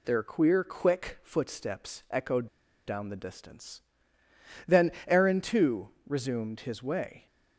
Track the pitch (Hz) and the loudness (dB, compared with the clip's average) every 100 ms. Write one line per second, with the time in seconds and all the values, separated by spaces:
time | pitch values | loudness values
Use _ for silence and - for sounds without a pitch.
0 | - 120 - - 156 185 180 - 180 185 | 0 -2 -2 2 4 4 0 0 0 0
1 | - - - 165 135 - 107 95 - - | -6 -14 -6 -4 -4 -6 -8 -8 -10 -16
2 | _ 131 - 127 117 _ _ _ - 101 | _ -6 0 -2 -2 _ _ _ -8 -6
3 | 104 101 92 - - - - - _ _ | -6 -8 -10 -14 -20 -20 -18 -20 _ _
4 | _ _ _ _ - - - 175 175 - | _ _ _ _ -20 -18 4 6 6 0
5 | - 180 190 190 - 226 151 110 98 _ | 2 4 6 2 0 4 4 2 -8 _
6 | - 143 127 120 110 110 131 113 127 175 | -6 -4 -2 -2 -4 -8 -8 -8 -6 -6
7 | 123 - _ _ _ | -6 -12 _ _ _